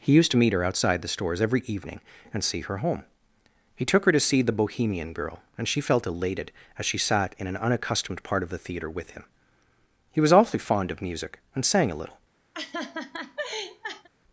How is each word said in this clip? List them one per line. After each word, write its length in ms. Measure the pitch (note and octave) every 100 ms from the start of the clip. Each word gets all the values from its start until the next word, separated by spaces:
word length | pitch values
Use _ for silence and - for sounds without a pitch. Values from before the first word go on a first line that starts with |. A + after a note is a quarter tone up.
He 120 | -
used 180 | D3 E3+
to 60 | B2
meet 160 | A#2
her 100 | F#2+
outside 400 | F2+ - G#2+ F2
the 40 | F#2
Stores 360 | - F#2 F2
every 180 | A2 B2+ -
evening 320 | G2+ D2 - _ - -
and 100 | -
see 180 | - F2
her 180 | - G2
home. 240 | E3 A#2+ - _ _ _ _ _ _
He 100 | -
took 200 | C3 G3
her 60 | F#3+
to 80 | D3+
see 220 | - C3
The 100 | B2
Bohemian 640 | G#2+ G#2 - A2+ F#2 D#2+
Girl 280 | E2 D2+ - _ -
and 100 | A#2
she 120 | D3
felt 280 | - B2 G2
elated 440 | F2 F#2 F#2+ D#2 - - -
as 80 | G#2
she 100 | G#2
sat 380 | - G#2+ F#2 -
in 80 |
an 100 | F#2+
unaccustomed 680 | F#2+ A2+ B2 - G#2+ - F2+
part 180 | - G2
of 80 | F2
the 80 | F2
theatre 320 | - E2+ D#2+
with 220 | D#2+ E2
him. 120 | - - _ _ _ _ _ _ _ _
He 80 | -
was 140 | D3+
awfully 260 | F3+ A3+ -
fond 300 | - G#2+ F2+
of 140 | D#2+
music 360 | F#2 E2 - - _
and 80 | C3+
sang 280 | - G3+ B2+
a 40 |
little. 240 | D#2 D#2+ - _ _ _ E4 - F4 C#4+ D#4+ C4+ E4 C4 - C#5+ A4 F#4+ - G#4+ - _ _ _